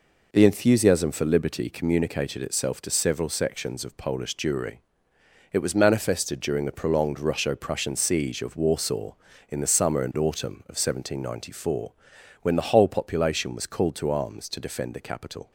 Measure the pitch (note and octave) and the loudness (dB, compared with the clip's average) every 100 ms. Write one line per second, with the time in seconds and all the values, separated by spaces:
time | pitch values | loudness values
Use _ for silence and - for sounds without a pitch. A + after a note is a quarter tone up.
0 | _ _ _ G#2 G#2 - B2 A#2+ G#2+ F2 | _ _ _ 6 6 6 4 6 6 6
1 | D#2+ - D#2 E2 D#2 - A#1+ - E2+ E2+ | 2 0 2 2 2 -4 -6 -2 2 2
2 | E2 - C#2 - C2 - C2 B1+ - - | 2 -2 -6 -6 -6 -2 -2 -4 -4 0
3 | F2+ D2+ D#2 - C#2 - C2 B1+ B1+ - | 0 0 -2 -2 -4 -4 -8 -8 -10 -6
4 | C#2+ C2 B1 - D#2+ C#2 A#1 A1+ _ _ | -4 -4 -6 -4 -2 -2 -4 -10 _ _
5 | _ _ _ _ _ F#2+ E2 G#2 G#2 G#2+ | _ _ _ _ _ -2 0 4 6 6
6 | - F2+ - C#2 - C#2+ C#2+ - D#2+ D#2 | 0 -2 -2 -4 -2 -2 -2 -2 0 2
7 | D2+ C#2 D2+ D2+ - C#2 - D#2 - C2+ | 2 0 -2 0 -2 -4 -4 -4 -4 -2
8 | - E2+ C2+ A#1+ A#1+ - D#2+ D#2+ - A#1+ | 0 0 0 -4 -8 0 2 2 0 -4
9 | G#1 - _ - _ D2 C#2+ - E2+ D2+ | -6 -14 _ -20 _ -4 0 2 2 0
10 | B1+ D2 D#2 - A#1 G1+ - - - B1+ | -2 0 0 0 -8 -10 -10 -4 -2 -4
11 | - C2+ B1 A#1 - - F2 C2+ A1 _ | -6 -6 -6 -8 -12 -6 -4 -4 -6 _
12 | _ - - - F2 E2+ - A2+ G2 - | _ -20 -20 -4 0 0 4 6 6 2
13 | - D#2+ D#2+ D#2 C2 B1 - - F2 C#2+ | -2 0 0 0 -6 -8 -8 0 0 0
14 | D2+ D2 A#1 G#1+ - - - - A#1+ A#1+ | -2 -2 -4 -10 -12 -10 -8 -6 -8 -8
15 | - A#1 - - - | -10 -10 -10 -14 -14